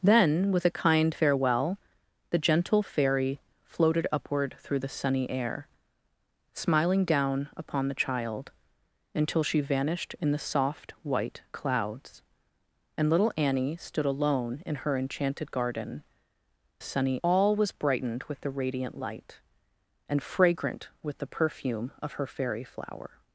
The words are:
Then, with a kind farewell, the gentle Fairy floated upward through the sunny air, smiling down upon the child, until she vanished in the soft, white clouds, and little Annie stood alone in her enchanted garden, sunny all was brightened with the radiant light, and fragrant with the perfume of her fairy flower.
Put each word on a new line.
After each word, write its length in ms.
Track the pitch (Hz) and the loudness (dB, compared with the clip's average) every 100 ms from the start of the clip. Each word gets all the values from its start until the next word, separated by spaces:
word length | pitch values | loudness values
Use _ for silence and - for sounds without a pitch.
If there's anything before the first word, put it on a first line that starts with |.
Then, 480 | 180 226 165 160 196 | 6 6 6 4 2
with 140 | 185 | 4
a 60 | 170 | 2
kind 420 | - 165 160 160 | 2 4 4 4
farewell, 640 | - 151 139 131 120 147 196 _ _ _ _ _ | 4 2 4 2 2 0 -4 _ _ _ _ _
the 80 | 170 | 0
gentle 440 | 165 151 - 208 | 2 2 4 0
Fairy 600 | 202 - 135 135 135 139 _ _ | 2 0 2 2 0 -4 _ _
floated 460 | _ - 160 165 160 | _ 2 2 4 0
upward 420 | 139 - 143 139 - | -4 -2 -2 -2 -6
through 220 | - 139 | -4 -2
the 80 | 135 | -2
sunny 420 | - 135 131 131 | -4 0 0 0
air, 380 | 127 120 - - _ _ _ _ _ _ _ _ | -4 -4 -6 -10 _ _ _ _ _ _ _ _
smiling 500 | - - 156 170 190 | -6 2 2 4 2
down 460 | 180 147 139 135 143 - | 2 2 2 -2 -4 -10
upon 320 | - 139 135 | -6 -2 -2
the 40 | |
child, 580 | 135 - 127 117 110 139 _ _ _ _ _ _ | -4 -2 -2 -2 -4 -8 _ _ _ _ _ _
until 300 | - 151 165 | -2 0 0
she 160 | 151 156 | 0 0
vanished 560 | 139 135 143 175 - - | 0 0 0 -4 -8 -4
in 100 | 147 | -2
the 60 | 147 | -2
soft, 560 | - 143 135 156 - - | 0 0 0 -2 -16 -12
white 380 | 147 123 117 - _ | -2 -2 -2 -8 _
clouds, 680 | - 139 123 104 113 - - _ _ _ _ _ _ _ - | -6 0 0 -2 -6 -14 -20 _ _ _ _ _ _ _ -2
and 140 | 151 | 2
little 240 | 165 214 - | 4 2 0
Annie 400 | 143 135 131 170 | 0 0 -2 -6
stood 300 | - - 143 | -6 -2 -2
alone 580 | 139 147 139 120 139 - | 0 0 0 -2 -6 -6
in 100 | 143 | -4
her 200 | 151 135 | -2 -2
enchanted 560 | 131 - 139 135 - | -2 -2 -4 -4 -6
garden, 520 | 131 123 117 113 151 - _ _ _ _ _ _ _ | -2 -2 -4 -6 -10 -14 _ _ _ _ _ _ _
sunny 420 | - 139 135 127 | -6 0 0 0
all 320 | 175 185 202 | 2 4 4
was 160 | 208 202 | 2 0
brightened 540 | - 147 131 123 117 | 0 0 0 -2 -4
with 160 | - 147 | -6 -6
the 100 | 139 | -6
radiant 480 | 135 131 127 127 - | -2 -2 -2 -6 -6
light, 400 | 113 107 - - _ _ _ _ _ _ - | -8 -8 -14 -20 _ _ _ _ _ _ -4
and 160 | 147 | -4
fragrant 640 | - - 180 170 135 - - _ | -2 4 4 4 -4 -6 -14 _
with 140 | 156 - | -10 -8
the 80 | 139 | -10
perfume 680 | - 156 - 127 110 123 - | -2 -2 0 -4 -4 -6 -8
of 120 | 151 | -10
her 120 | - 135 | -6 -6
fairy 380 | - 127 110 | -4 -4 -4
flower. 560 | 127 - - - - - _ | -8 -12 -10 -10 -12 -16 _